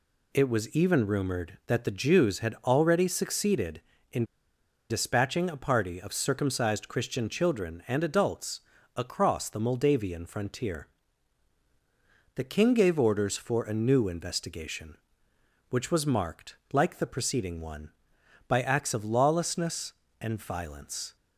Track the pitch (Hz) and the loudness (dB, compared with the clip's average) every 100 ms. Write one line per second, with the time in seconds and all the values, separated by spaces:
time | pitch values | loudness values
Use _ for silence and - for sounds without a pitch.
0 | _ _ _ - 135 113 110 151 185 165 | _ _ _ 0 2 0 0 0 4 4
1 | 101 104 95 90 85 - - 117 - 98 | 4 0 0 -4 -6 -12 -2 -2 -2 -4
2 | 131 185 113 92 113 - - 135 160 170 | 4 6 4 0 -6 -4 2 4 4 4
3 | 185 - 180 - 208 175 85 80 _ _ | 2 -2 -4 -2 0 0 -2 -8 _ _
4 | _ 123 117 _ _ _ _ _ _ 113 | _ -4 -4 _ _ _ _ _ _ -4
5 | - 120 131 170 180 143 - 123 92 87 | 2 2 2 0 -4 -4 0 0 0 -6
6 | 101 - - 135 143 - 117 107 - 135 | -8 -4 -2 0 -2 0 0 0 -4 -6
7 | 120 - 110 - 175 127 85 82 - 131 | -4 -4 -4 0 0 0 -6 -8 -4 -2
8 | 165 190 160 85 - - _ _ _ - | 0 2 0 -2 -10 -12 _ _ _ -8
9 | 123 - 196 80 - 110 113 127 147 143 | -8 0 2 2 -6 -4 -2 2 2 2
10 | 101 85 85 107 101 - 117 78 - _ | 0 -8 -8 -8 -8 -6 -6 -6 -12 _
11 | _ _ _ _ _ _ _ _ _ _ | _ _ _ _ _ _ _ _ _ _
12 | _ _ _ - 127 - 226 233 185 156 | _ _ _ -10 -4 2 4 6 4 6
13 | 113 101 101 - - 117 107 110 113 135 | 4 4 0 -2 -2 -2 0 0 4 4
14 | 98 85 87 - - 82 76 - 78 - | 2 -4 -6 -6 -6 -10 -10 -10 -12 -20
15 | _ _ _ _ _ _ _ 127 - 170 | _ _ _ _ _ _ _ -4 0 0
16 | 147 117 82 - - - _ 139 175 - | 2 2 0 -8 -20 -20 _ 2 2 0
17 | 170 - - 131 92 85 80 76 80 _ | -6 -2 -2 -2 -4 -8 -8 -10 -14 _
18 | _ _ _ _ _ 127 127 139 - 110 | _ _ _ _ _ 0 2 -2 0 -4
19 | 107 117 143 165 165 - 165 - - _ | 0 4 4 2 -2 -2 -4 -4 -10 _
20 | _ _ 110 110 - 87 82 71 - - | _ _ -6 -6 -6 -6 -6 -12 -12 -10
21 | - _ _ | -10 _ _